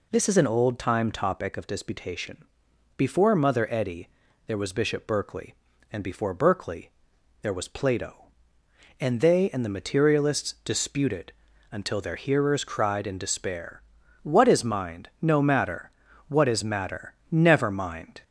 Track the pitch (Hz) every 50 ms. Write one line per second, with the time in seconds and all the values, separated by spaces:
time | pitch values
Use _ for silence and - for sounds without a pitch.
0 | _ _ - 233 - - 190 196 151 110 113 120 120 127 123 - - 127 117 113
1 | 113 110 - - - 95 92 - 98 98 - 101 90 - 104 92 - - 101 -
2 | - 98 87 - - - - _ - _ _ _ _ _ _ _ _ _ _ -
3 | 139 123 - 170 196 220 220 165 139 139 127 117 113 - 120 113 107 101 85 85
4 | - _ _ _ _ _ _ _ _ - 113 101 101 95 92 120 110 - 113 -
5 | - - 110 101 95 - - 87 - - _ _ _ _ _ _ _ _ - 107
6 | 92 98 - - 107 98 92 92 143 175 180 - - - 85 85 - _ _ _
7 | _ _ _ _ _ _ _ _ - 110 98 90 - - _ - - 135 123 107
8 | - - - - - _ _ _ _ _ _ _ _ _ _ _ - - _ _
9 | 147 127 123 113 151 165 175 180 190 196 - 131 120 107 98 95 - - - 139
10 | 147 151 147 147 143 147 143 - - - - _ _ - 110 - - - _ 139
11 | 139 131 101 85 - - - _ _ _ _ _ _ _ - 104 98 - 113 101
12 | 92 90 80 - - 135 135 143 143 143 143 139 - - - - 110 104 101 104
13 | 101 107 95 92 95 - - - - 101 90 87 85 - - - _ _ _ _
14 | _ _ _ _ _ 151 147 202 262 254 175 - - 117 107 98 92 85 82 87
15 | - - _ _ - 160 156 147 143 143 139 127 101 90 85 - - - _ _
16 | _ _ - - _ _ 139 151 147 127 117 101 104 110 107 101 95 90 - -
17 | - - _ _ _ _ 170 160 165 170 156 135 127 107 98 98 95 87 82 90
18 | 87 - _ - _ _